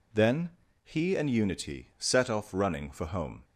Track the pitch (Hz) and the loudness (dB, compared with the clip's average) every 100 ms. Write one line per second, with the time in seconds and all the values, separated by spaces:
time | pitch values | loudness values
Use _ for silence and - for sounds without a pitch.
0 | _ 107 110 143 170 - _ _ - 156 | _ 4 4 4 -4 -10 _ _ -6 -2
1 | 175 190 147 117 104 82 - 67 - _ | 0 0 2 2 2 0 -6 -10 -14 _
2 | - 127 123 107 - 92 98 73 73 - | 2 2 2 -2 -2 0 0 -2 -8 -8
3 | 82 90 69 53 - | -6 -4 -6 -10 -20